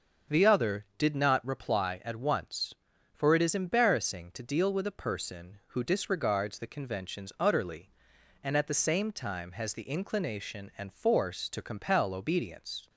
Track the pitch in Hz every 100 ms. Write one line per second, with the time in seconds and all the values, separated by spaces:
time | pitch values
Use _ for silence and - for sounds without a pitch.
0 | _ _ _ 151 202 196 110 101 - _
1 | 151 143 143 131 127 135 - 107 92 92
2 | 117 113 135 117 - - - - _ _
3 | _ _ 147 160 165 196 185 233 233 131
4 | - 90 87 - 120 147 190 190 196 -
5 | 110 92 - 87 87 101 _ 123 123 196
6 | - 180 120 101 104 - 143 - 131 101
7 | 92 - 95 - 185 170 90 80 - _
8 | _ _ _ _ 135 147 - 147 - 175
9 | 214 - 110 90 87 87 110 - 113 151
10 | 196 208 151 104 - 104 98 - 98 -
11 | 226 190 92 - - - - 107 - 190
12 | 104 92 113 175 107 80 - - -